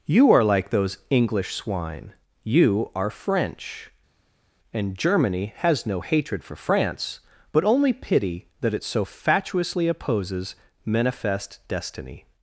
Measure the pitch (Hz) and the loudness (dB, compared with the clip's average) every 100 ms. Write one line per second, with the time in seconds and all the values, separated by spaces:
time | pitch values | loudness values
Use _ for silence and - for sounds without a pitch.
0 | - 180 277 147 110 98 - 107 98 - | 2 6 8 8 6 2 2 0 0 -4
1 | _ 131 117 107 92 - - 95 82 80 | _ 2 2 0 -4 -8 -4 -4 -4 -8
2 | 101 - _ _ 113 135 135 101 117 - | -12 -20 _ _ 0 4 4 4 -2 -4
3 | 101 - - 190 98 - - - - _ | -4 -4 -2 -2 -2 -6 -14 -16 -18 _
4 | _ _ _ _ _ _ _ 113 101 95 | _ _ _ _ _ _ _ -6 -4 -2
5 | 165 196 113 90 104 - 175 147 110 92 | 0 2 2 0 -4 -2 -2 0 -2 -6
6 | - 156 143 95 - 87 - 196 101 71 | 0 -2 -2 -8 -8 -10 -2 0 0 -4
7 | - - _ _ _ 151 190 269 277 - | -12 -14 _ _ _ 0 2 2 2 -2
8 | - 156 98 87 _ _ 117 101 - 117 | 0 0 0 -6 _ _ -2 -2 -4 -4
9 | 98 - - 175 - 185 170 175 170 165 | -4 -4 0 0 0 -4 -2 -2 -2 -2
10 | - 110 92 92 92 - _ _ - 113 | -2 -2 -2 -6 -8 -14 _ _ -2 0
11 | 120 - 107 98 - - - 90 - - | 0 -2 -4 -4 -6 -18 -6 -6 -6 -12
12 | 64 - _ _ | -14 -16 _ _